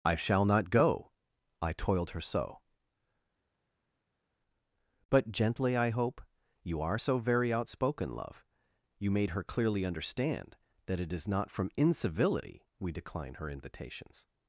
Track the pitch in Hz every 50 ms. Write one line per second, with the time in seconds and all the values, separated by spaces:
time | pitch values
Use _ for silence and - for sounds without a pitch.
0 | _ 85 85 - - - 101 95 101 101 104 110 92 87 117 117 151 160 92 -
1 | - - _ _ _ _ _ _ _ _ _ _ 82 82 80 - - - 98 90
2 | 87 - - 87 - - - 90 60 50 - - _ _ _ _ _ _ _ _
3 | _ _ _ _ _ _ _ _ _ _ _ _ _ _ _ _ _ _ _ _
4 | _ _ _ _ _ _ _ _ _ _ _ _ _ _ _ _ _ _ _ _
5 | _ _ 135 135 - 120 110 - 110 110 117 - 131 127 123 123 120 117 110 120
6 | 120 117 - - - _ _ _ _ _ _ _ _ 87 82 78 78 82 95 113
7 | - - 131 127 110 123 120 123 123 120 113 117 120 - - _ 127 135 147 -
8 | 87 67 58 57 50 50 - - _ _ _ _ _ _ _ _ _ _ _ _
9 | 101 101 98 104 104 95 82 98 85 - - - 117 110 104 101 92 92 85 80
10 | - - - - 127 160 135 - - - - _ _ _ _ _ _ - 95 87
11 | 90 78 90 82 - 104 98 98 - - - - 92 92 _ - 143 165 170 -
12 | - 95 78 90 135 196 170 78 - - - - _ _ _ _ 98 90 76 82
13 | - - - 82 73 65 - - 80 76 71 67 - - - - - 64 - -
14 | - - - - - _ _ _ _